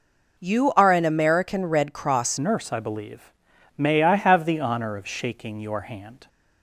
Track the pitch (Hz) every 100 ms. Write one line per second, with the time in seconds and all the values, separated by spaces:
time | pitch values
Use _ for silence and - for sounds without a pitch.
0 | _ _ _ _ 175 226 269 - 196 180
1 | 165 156 156 170 185 196 180 156 147 -
2 | 147 131 120 - 160 226 - 113 110 107
3 | 107 110 - _ _ _ _ - 147 156
4 | 160 196 196 185 160 160 131 117 113 101
5 | 98 - 127 107 117 107 107 104 95 101
6 | 101 127 - _ _ _